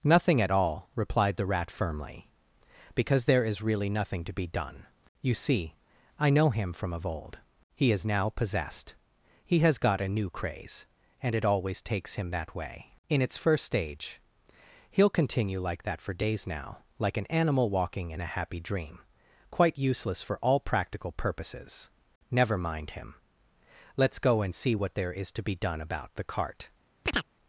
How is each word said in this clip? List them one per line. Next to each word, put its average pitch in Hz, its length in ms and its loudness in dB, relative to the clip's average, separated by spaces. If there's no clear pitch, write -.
"Nothing 156 380 6
at 95 100 2
all," 90 440 2
replied 101 420 2
the 104 80 0
Rat 92 240 -2
firmly. - 580 -6
"Because 131 300 2
there 127 200 6
is 104 160 -2
really 107 280 0
nothing 101 340 -2
to 92 100 -8
be 90 140 -2
done. 73 400 -6
You 123 140 2
see, 95 400 0
I 147 140 2
know 147 180 6
him 98 240 -2
from 92 180 -6
of 85 140 -6
old. 80 320 -6
He 127 160 4
is 98 160 0
now 104 240 2
possessed. 95 640 -4
He 170 140 4
has 156 180 6
got 98 240 2
a 95 60 0
new 101 220 -2
craze, - 560 -8
and 117 140 0
it 107 100 0
always 95 360 2
takes - 340 -2
him 90 160 -4
that 85 240 -6
way, - 400 -10
in 143 120 4
its - 160 0
first 156 280 4
stage. 78 560 -4
He'll 196 200 4
continue 107 500 2
like 90 240 -4
that 85 180 -6
for 98 120 -6
days 107 340 -2
now, 76 320 -8
like 104 200 -2
an 101 100 -4
animal 147 420 2
walking 92 420 -2
in 80 100 -6
a 85 160 -6
happy 85 240 -4
dream, 87 380 -6
quite 170 260 2
useless 131 460 0
for - 160 -4
all 135 220 2
practical - 500 -2
purposes. - 800 -6
Never 120 260 2
mind 80 340 -4
him. - 240 -14
Let's - 220 2
go 113 240 4
and 95 120 -2
see 117 220 2
what 98 180 -2
there 90 160 -2
is 92 220 -6
to 107 100 -4
be 95 140 -2
done 82 240 -2
about 78 340 -8
the - 80 -6
cart." - 460 -6